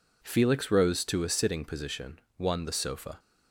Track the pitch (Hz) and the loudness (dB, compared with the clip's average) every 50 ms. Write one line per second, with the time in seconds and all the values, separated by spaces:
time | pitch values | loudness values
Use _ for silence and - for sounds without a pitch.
0 | _ _ _ _ _ - - 113 120 120 139 139 - - 101 98 90 90 87 - | _ _ _ _ _ -2 2 4 4 4 4 0 0 4 4 6 6 6 4 0
1 | - - - 90 85 85 - - - - 85 80 76 - 82 73 73 71 - - | -2 -2 -2 -2 0 0 0 0 0 0 0 -2 -4 -6 -8 -8 -6 -8 -8 -8
2 | 65 65 82 - _ _ _ - 92 92 87 85 82 78 - - - 67 67 - | -10 -14 -14 -18 _ _ _ -2 -2 0 0 0 -4 -4 -4 -4 -4 -4 -6 -8
3 | - - - - _ _ _ _ _ _ | -10 -14 -14 -16 _ _ _ _ _ _